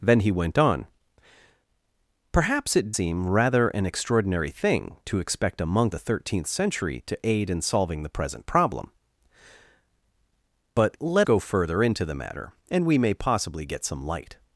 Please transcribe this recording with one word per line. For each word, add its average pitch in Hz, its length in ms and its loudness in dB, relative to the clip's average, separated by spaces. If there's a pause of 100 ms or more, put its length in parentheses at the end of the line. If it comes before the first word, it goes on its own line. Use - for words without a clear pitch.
Then 117 180 6
he 104 100 2
went 85 260 0
on: 110 300 2 (1400)
"Perhaps 226 440 0
it 107 160 2
seem 90 360 0
rather 120 420 4
an 98 180 0
extraordinary 92 640 0
thing 101 560 -2
to 98 160 -2
expect - 400 -4
a 82 60 -2
monk 104 280 2
the 85 60 -8
thirteenth 98 480 -4
century 90 600 -4
to - 180 -6
aid 107 240 0
in 87 140 -2
solving 85 400 -2
the 76 80 -10
present - 360 -6
problem. - 460 0 (1800)
But 110 260 2
let 180 260 2
go 123 160 4
further 90 460 0
into 117 200 2
the 78 120 -4
matter 60 380 -10 (160)
and 180 160 0
we 160 120 4
may 117 160 4
possibly 80 540 -4
get 69 180 -8
some 69 180 -6
light." 76 340 -8 (180)